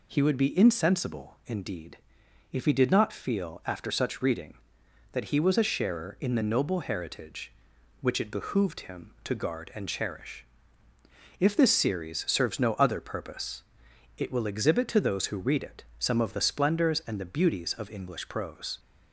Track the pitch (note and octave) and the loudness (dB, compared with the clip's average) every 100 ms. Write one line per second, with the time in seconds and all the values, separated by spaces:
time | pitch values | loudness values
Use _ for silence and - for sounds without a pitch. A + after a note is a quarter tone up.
0 | _ - C#3+ C3 C3+ F3+ A#3 - E3 F#3 | _ 2 2 4 2 8 6 8 2 2
1 | - - - - - A2 G2 F2 D#2+ - | 0 -8 -12 -18 -6 -6 -4 -8 -10 -20
2 | _ _ _ _ _ B2+ D3+ C3 B2+ F#3+ | _ _ _ _ _ -2 0 4 6 6
3 | G#3+ - - G#2+ E2+ E2+ - G2+ A2 - | 2 -2 -4 -2 -4 -6 -6 -6 -4 -2
4 | B2+ - C3+ G2+ D#2 - _ _ _ _ | -2 0 0 0 -4 -18 _ _ _ _
5 | - C3 A2 C#3+ F3 F#3 G#3+ - G#2 E2+ | -6 -6 0 2 2 2 0 -2 -2 -2
6 | F2 - C3 A#2+ G#2+ A#2 D3 F#3 C#3+ G2 | -6 -6 -2 0 2 0 0 -2 -2 -4
7 | E2+ - D#2+ - - - _ _ _ _ | -4 -10 -12 -12 -14 -18 _ _ _ _
8 | B2+ - G#2+ G2+ - G3+ G3 - - F2+ | -2 -2 -4 -4 0 0 0 -2 -12 -14
9 | G2 - - A2+ F#2 D#2+ E2 A2 G2 - | -14 -16 -6 -4 -4 -6 -10 -8 -8 -4
10 | G#2 - - - _ _ _ _ - _ | -4 -6 -14 -18 _ _ _ _ -20 _
11 | _ - - - G3 - C#4 - A#2+ F2+ | _ -20 -20 2 2 6 4 4 2 0
12 | D#2+ D#2+ - - B2 - B2 A2 C3+ F#2+ | -4 -6 -4 0 0 2 0 4 2 2
13 | - F#2 E2 - - - _ - - - | -6 -10 -8 -10 -10 -12 _ -20 -20 -20
14 | - - C3+ B2 G#2+ G2+ A#2 F3+ B3+ A3 | -20 -6 -2 0 -2 2 4 4 2 2
15 | C3 G2 - G2+ G2+ D3 - - - - | 2 0 -2 -2 0 0 -2 -14 -20 -6
16 | - A#2 A2+ G2+ - - C#3+ E3 E3 D#3 | 0 2 0 0 -2 0 0 2 0 0
17 | - G#2 F2 C#3+ F3+ G2 E2+ - G#2 G#2 | -4 -6 -4 2 2 2 -6 -6 -6 -6
18 | F2+ E2 - A#2 F2 D2+ - - _ _ | -8 -10 -6 -6 -6 -8 -12 -12 _ _
19 | _ | _